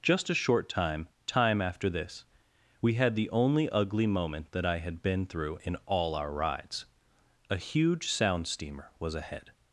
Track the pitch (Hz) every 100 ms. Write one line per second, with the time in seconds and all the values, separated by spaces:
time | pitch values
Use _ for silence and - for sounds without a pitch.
0 | - 185 - 175 - 117 - - 85 78
1 | 80 _ - 127 117 104 90 - 98 85
2 | - - - _ _ _ _ _ 117 117
3 | 127 110 107 113 127 151 156 104 101 107
4 | 110 98 82 76 78 90 87 85 82 82
5 | 98 92 92 85 76 80 87 87 - 95
6 | 82 76 73 73 80 69 - - - _
7 | _ _ _ _ _ 95 - 156 160 170
8 | - - 104 87 80 - 76 71 - _
9 | 82 78 76 104 - _ _